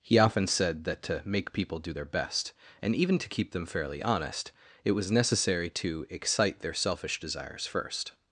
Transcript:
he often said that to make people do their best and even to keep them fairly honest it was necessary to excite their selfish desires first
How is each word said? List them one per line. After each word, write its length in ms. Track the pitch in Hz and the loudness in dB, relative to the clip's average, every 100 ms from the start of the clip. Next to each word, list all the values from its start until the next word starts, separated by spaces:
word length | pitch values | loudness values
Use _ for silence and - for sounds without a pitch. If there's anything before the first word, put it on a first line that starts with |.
he 160 | - 110 | 6 8
often 300 | 110 107 95 | 8 6 0
said 360 | - 90 80 | 2 2 0
that 180 | 82 - | -4 -4
to 180 | - 78 | -2 -4
make 280 | 98 101 - | 0 -2 -2
people 260 | 107 90 82 | -4 -4 -4
do 140 | 82 | -6
their 140 | 73 71 | -6 -2
best 480 | 90 67 - - _ - - | -2 -2 -4 -6 _ -20 -6
and 120 | 107 | -2
even 240 | 113 180 185 | 0 2 2
to 100 | - | 0
keep 240 | - 101 | -4 -2
them 140 | 90 85 | -4 -4
fairly 360 | 87 73 71 | -4 -4 -4
honest 500 | 110 101 78 - - _ - - | 0 0 0 -6 -10 _ -20 -4
it 80 | - | 0
was 200 | 101 92 | 2 4
necessary 580 | 117 120 104 - 87 85 | 4 4 2 2 0 -2
to 360 | - 87 80 - | -4 -4 -4 -8
excite 500 | 90 - - 101 - | -6 -2 2 2 0
their 140 | 87 | -6
selfish 460 | - 101 87 - - | -2 -2 -2 -4 -6
desires 460 | 80 76 - 87 - | -6 -8 -8 -10 -4
first 460 | - - - - _ _ | -4 -4 -8 -8 _ _